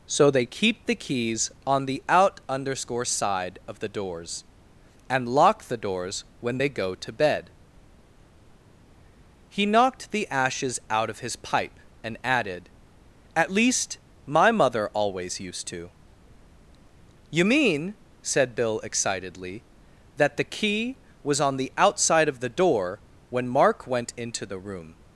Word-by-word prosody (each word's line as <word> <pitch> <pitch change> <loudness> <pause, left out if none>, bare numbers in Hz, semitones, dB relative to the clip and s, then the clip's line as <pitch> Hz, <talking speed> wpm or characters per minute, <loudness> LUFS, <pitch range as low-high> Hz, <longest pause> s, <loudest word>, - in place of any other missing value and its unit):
So 145 -1 +5
they 130 -3 +2
keep 215 - +1
the 240 - +1
keys 115 - -2
on 135 0 +1
the 135 0 -5
out 185 +3 +5
underscore 135 -2 -4
side 95 -6 -1
of - - -14
the - - -6
doors, 85 -5 -8 0.7
and 130 -1 0
lock 150 - +5
the 125 - -5
doors 95 -2 -5
when 120 +2 -4
they 135 +2 +1
go 95 -9 -4
to - - -11
bed." - - +1 2.0
He 200 - +1
knocked 240 +5 +3
the 210 -1 -2
ashes 130 -1 -1
out 110 +1 +1
of 110 0 -10
his 115 -4 -6
pipe, - - -3 0.2
and 110 0 -8
added, 100 -9 -1 0.7
"At 165 +3 +3
least, 235 +5 +3 0.3
my 220 - +6
mother 130 - +2
always 95 -4 -3
used 90 -3 -9
to." 85 0 -11 1.4
"You 170 +4 +3
mean," 210 - +3 0.3
said 125 -4 +1
Bill 110 -2 -1
excitedly, 95 +2 -3 0.5
"that 145 -1 +2
the 145 - 0
key 220 +5 -2 0.2
was 145 +1 +1
on 140 -2 +1
the 130 0 -5
outside 165 -3 +5
of 130 -5 -3
the 125 - -3
door 170 - +1 0.3
when 125 0 -3
Mark 205 - +3
went 120 -2 -3
into 115 -1 -7
the 95 - -10
room?" 90 -4 -13
125 Hz, 145 wpm, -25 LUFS, 105-160 Hz, 2.0 s, my